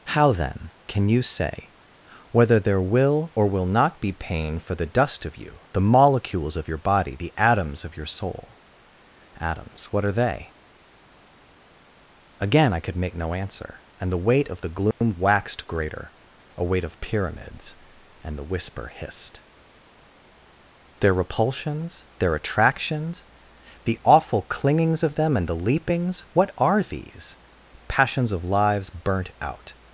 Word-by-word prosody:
How, 150 -3 +5
then, 90 - -6 0.2
can 100 -1 0
you 115 +4 +4
say 125 - -1 0.6
whether 120 -1 +6
there 95 -1 +1
will 140 - +2
or 105 -2 +3
will 95 -2 -1
not 100 +6 +2
be 100 -3 -2
pain 80 -3 -5
for - - -7
the - - -3
dust - - +1
of - - -9
you, - - -17
the 95 - 0
molecules 110 - +4
of 80 0 -6
your 80 -1 -4
body, 90 -4 +1
the - - -10
atoms 95 -12 +3
of - - -12
your - - -10
soul? - - -5 0.8
Atoms, - - -6
what 100 0 -2
are 100 - +1
they?" 120 +2 -2 1.9
Again 125 +4 +5
I 85 - -2
could 85 - -7
make 90 0 -3
no 80 0 -5
answer, 95 +2 -8 0.2
and 90 -1 -3
the 90 - 0
weight 120 +10 +3
of 90 - -10
the 95 - -5
Gloom 105 +4 0
waxed 100 +2 +1
greater, 80 -2 -7 0.4
a 90 - -3
weight 90 0 0
of 80 - -10
pyramids, - - -5 0.5
and 75 -1 -9
the 70 - -10
whisper 70 - -3
hissed:" - - -8 1.6
Their 100 -2 +5
repulsions? 135 - -3
their 90 -4 +1
attractions? 155 - +1 0.6
The - - -1
awful - - +6
clingings 160 +3 +1
of 150 -2 0
them 155 -3 +2
and 85 - 0
the 85 - -3
leapings? 170 - -1
What 185 +3 +4
are 200 +3 +4
these? - - -8 0.5
Passions 130 -3 +2
of 90 -3 -4
lives 100 +1 +1
burnt 95 +1 -4
out - - -9
100 Hz, 150 wpm, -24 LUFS, 90-135 Hz, 1.9 s, whether